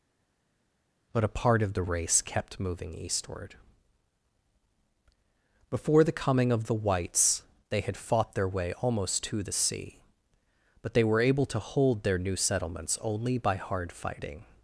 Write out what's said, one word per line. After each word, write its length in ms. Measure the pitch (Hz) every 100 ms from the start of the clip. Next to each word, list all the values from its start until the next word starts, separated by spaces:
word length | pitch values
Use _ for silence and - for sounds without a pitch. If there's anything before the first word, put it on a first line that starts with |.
| _ _ _ _ _ _ _ _ _ _ _
But 120 | 117
a 40 | 107
part 340 | - 123 113
of 120 | 104
the 80 | 101
race 400 | 90 85 82 -
kept 380 | - - - -
moving 340 | 95 87 87
eastward. 640 | 82 90 - - - - - _ _ _ _ _ _ _ _ _ _ _ _ _ _ _ _ _ _ _ _ _
Before 340 | 127 - 156
the 80 | 160
coming 400 | - - 131 123
of 140 | 117 113
the 80 |
whites, 680 | 113 104 90 87 - - - - _ _
they 100 | 107
had 160 | 98 95
fought 380 | - 113 113
their 140 | - 95
way 240 | 95 87
almost 500 | - 123 113 92 -
to 180 | - 107
the 100 | 101
sea. 460 | - - 101 98 - _ _ _ _ _ _ _ _
But 120 | 113
they 100 | 120
were 160 | 110 110
able 260 | 123 139 131
to 140 | 110
hold 440 | - 143 135 110
their 140 | 104 92
new 180 | 95 92
settlements 640 | - 95 85 82 82 -
only 360 | 113 107 120 123
by 180 | 104 95
hard 360 | - 92 85
fighting. 520 | - - - - 73 - -